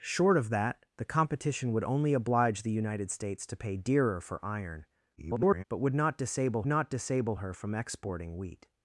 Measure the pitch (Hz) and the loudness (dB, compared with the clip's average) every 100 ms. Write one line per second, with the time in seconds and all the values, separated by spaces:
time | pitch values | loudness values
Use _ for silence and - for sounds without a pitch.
0 | - - 185 175 110 110 110 - _ - | -4 2 6 6 4 2 0 -2 _ -10
1 | 117 156 156 151 147 135 127 113 - 139 | -2 2 2 0 -2 0 0 2 2 2
2 | 147 139 113 120 120 101 110 110 107 104 | 4 2 4 4 4 2 -2 0 -2 -2
3 | 98 - 101 98 - - 110 95 92 139 | -4 -4 -6 -6 -8 -8 -4 -4 2 4
4 | 123 90 - 90 101 104 92 78 - _ | 4 0 -6 -6 -4 -6 -6 -10 -14 _
5 | _ - 76 113 185 190 95 101 135 139 | _ -12 -6 2 2 2 -2 -2 0 2
6 | 156 160 127 - 131 110 127 151 - 131 | 0 0 -6 0 0 0 0 0 -2 -6
7 | - 131 113 98 98 90 98 107 117 - | -2 0 0 -2 -6 -6 -4 -4 -6 -8
8 | 101 87 85 85 92 - - _ | -6 -6 -6 -8 -8 -12 -20 _